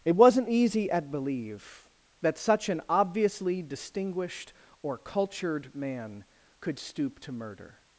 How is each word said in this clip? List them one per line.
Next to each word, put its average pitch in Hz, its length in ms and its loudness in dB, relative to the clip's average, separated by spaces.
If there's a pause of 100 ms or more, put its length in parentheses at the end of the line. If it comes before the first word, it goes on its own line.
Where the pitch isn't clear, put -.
It 170 120 2
wasn't 240 340 8
easy 233 400 2
at 151 220 0
believe 131 760 -6 (340)
that 160 160 0
such 214 320 2
an 165 200 -2
obviously 185 720 2
distinguished 175 920 -8 (280)
or 139 160 -4
cultured 170 800 -4
man 120 500 -8 (340)
could 143 200 -6
stoop - 400 -6
to - 120 -14
murder. 107 480 -12 (180)